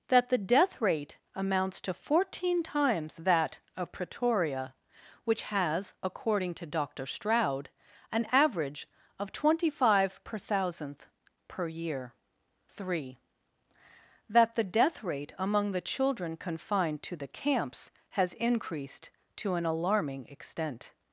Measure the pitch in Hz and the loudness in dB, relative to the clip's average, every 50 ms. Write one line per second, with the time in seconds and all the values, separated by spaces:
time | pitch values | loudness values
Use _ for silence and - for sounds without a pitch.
0 | _ - 254 247 247 - 254 233 202 185 240 269 359 - - - 240 196 165 151 | _ 6 4 4 6 4 0 0 4 4 6 6 6 4 0 0 2 2 2 0
1 | 143 - - _ _ _ _ 196 196 196 196 190 190 190 - - - - - - | -2 -8 -14 _ _ _ _ -4 -2 0 2 0 0 -2 -4 -6 -6 -6 -6 -6
2 | - - 285 339 381 - - - 359 359 349 349 330 - - 294 294 269 208 165 | -2 2 2 2 2 0 -4 -2 0 2 2 0 0 0 0 0 2 2 2 0
3 | 151 156 - - 165 185 175 165 160 - - - _ _ _ - 175 - - - | -2 -6 -8 -2 2 4 4 4 2 0 -4 -12 _ _ _ -6 -6 -6 -4 -8
4 | 180 - - - 240 240 233 202 170 151 135 131 131 131 - _ _ _ _ - | -8 -8 -4 -2 0 2 2 2 2 0 0 -4 -4 -6 -10 _ _ _ _ -20
5 | - - - _ _ 226 226 - - - 214 202 180 160 156 185 196 - - _ | -20 -20 -20 _ _ 0 0 0 -2 -2 0 0 2 2 2 0 -2 -4 -10 _
6 | - 190 _ - - 226 214 202 185 180 170 - 180 151 143 165 147 - _ - | -6 -6 _ -2 -2 0 0 2 0 -2 -4 -6 -8 -4 -2 -2 -2 -2 _ -8
7 | 135 - - - - 208 226 233 208 151 135 135 143 - _ _ _ - - - | -6 -6 -8 -6 -2 0 2 2 2 2 0 -2 -4 -10 _ _ _ -20 -20 -20
8 | - _ - 226 226 - - 262 302 302 214 175 147 139 147 - - _ _ _ | -14 _ -4 -4 -2 2 4 4 4 4 2 0 -2 -2 -4 -10 -14 _ _ _
9 | _ _ _ - 208 196 - - - 302 320 320 359 311 - - 262 226 208 196 | _ _ _ -8 -8 -8 -6 2 4 4 4 4 2 -2 0 2 4 4 6 4
10 | 190 185 - - _ - - 202 - - 214 196 190 180 165 - 156 139 143 _ | 4 2 -2 -10 _ -8 -8 -8 -2 0 0 0 0 -2 -2 -4 -8 -8 -8 _
11 | - _ _ _ _ _ _ _ _ - - - 175 160 160 165 165 165 147 131 | -18 _ _ _ _ _ _ _ _ -14 -6 -4 -4 -4 -4 -4 -4 -2 -4 -4
12 | 127 120 _ _ _ _ _ _ _ _ _ _ _ _ - - 196 180 180 165 | -6 -8 _ _ _ _ _ _ _ _ _ _ _ _ -12 -8 -4 -2 -2 -2
13 | 139 127 127 _ _ _ _ _ _ _ _ _ _ _ _ _ _ - - - | -4 -6 -14 _ _ _ _ _ _ _ _ _ _ _ _ _ _ -20 -20 -20
14 | - _ _ _ _ - 202 233 233 226 - - 214 185 180 220 254 339 - - | -20 _ _ _ _ 4 6 6 6 6 2 -2 -2 2 4 4 4 4 2 -4
15 | 226 185 147 139 147 - - - 190 202 214 208 208 208 190 180 - - - - | -4 -4 -4 -4 -6 -8 -6 -4 -2 2 2 2 0 0 -2 -2 -2 -4 -2 0
16 | 269 269 262 214 180 160 160 165 - 185 160 160 - - 208 196 175 160 151 147 | 0 0 0 -2 -4 -6 -6 -6 -6 -6 -6 -6 -4 -2 0 0 0 0 -2 -4
17 | - - 175 151 143 - - - - 294 285 220 151 127 - - - - _ - | -6 -8 -8 -8 -10 -12 -12 -6 -2 0 0 0 -2 -4 -6 -10 -12 -14 _ -20
18 | _ _ - - 185 175 - - 226 240 240 220 - - 175 147 139 135 - - | _ _ 0 0 0 0 0 -2 0 0 0 0 -2 -4 -6 -6 -6 -8 -10 -14
19 | - - _ _ _ _ _ - - 202 180 175 170 165 160 160 165 185 208 214 | -16 -18 _ _ _ _ _ -6 -2 -2 0 0 0 0 0 0 0 2 2 0
20 | 165 143 135 135 120 - 139 _ - - - 170 160 151 127 117 - - _ _ | 0 -2 -6 -6 -10 -14 -16 _ -14 -10 -6 -4 -4 -4 -4 -8 -12 -16 _ _
21 | _ _ | _ _